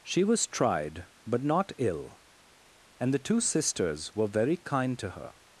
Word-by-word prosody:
She 175 - +2
was 225 +1 +4
tried, 80 +4 -1 0.2
but 120 +3 -1
not 165 +7 +2
ill, - - -3 0.8
and 125 +2 +1
the 140 - +2
two 220 +9 +1
sisters 80 - +1
were 110 +1 +1
very 110 - +1
kind 130 -6 -1
to 100 -6 -6
her. 90 - -14
130 Hz, 160 wpm, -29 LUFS, 100-165 Hz, 0.8 s, was